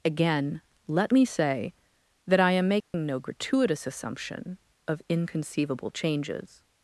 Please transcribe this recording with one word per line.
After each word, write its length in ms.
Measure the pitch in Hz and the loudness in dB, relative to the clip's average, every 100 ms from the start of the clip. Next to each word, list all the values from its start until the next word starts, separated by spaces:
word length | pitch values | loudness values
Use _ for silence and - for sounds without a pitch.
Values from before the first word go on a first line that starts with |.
Again, 600 | 165 151 165 151 143 160 _ _ - | -2 0 2 2 -2 -6 _ _ -2
let 260 | 160 214 | 0 4
me 140 | 262 254 | 4 4
say 480 | - 147 131 - _ _ _ _ _ - | 2 0 0 -6 _ _ _ _ _ 2
that 140 | 185 | 4
I 120 | 180 | 6
am 160 | 185 185 | 4 4
making 380 | 202 - 175 151 | 2 0 -4 -2
no 140 | 131 | -4
gratuitous 680 | - - - 262 240 151 131 | -6 -10 0 2 2 0 -4
assumption 720 | - - - - - - 185 _ _ - | -8 -10 -8 -10 -10 -12 -14 _ _ -6
of 140 | 156 - | -6 -2
inconceivable 800 | 170 170 165 147 - 147 131 - | -2 -2 -4 -4 -4 -4 -4 -6
changes. 760 | - 165 147 147 - - - _ _ | -4 -2 -2 -4 -8 -10 -20 _ _